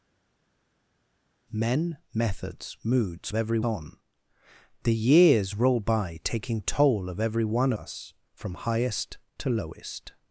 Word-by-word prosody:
Men, 130 +10 -1 0.2
methods, 110 -4 -4
moods 110 -8 0
every 115 0 +1
on. 105 -10 -4 0.8
The 115 - +2
years 115 - +6
roll 120 +1 +3
by, 100 -7 -1
taking 115 -1 -2
toll 105 -4 +2
of 90 - -7
every 115 0 +1
one 125 +4 +2
us 105 - -8 0.2
from 90 - -7
highest 115 0 0 0.2
to - - -2
lowest. - - -5
115 Hz, 110 wpm, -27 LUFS, 105-125 Hz, 0.8 s, years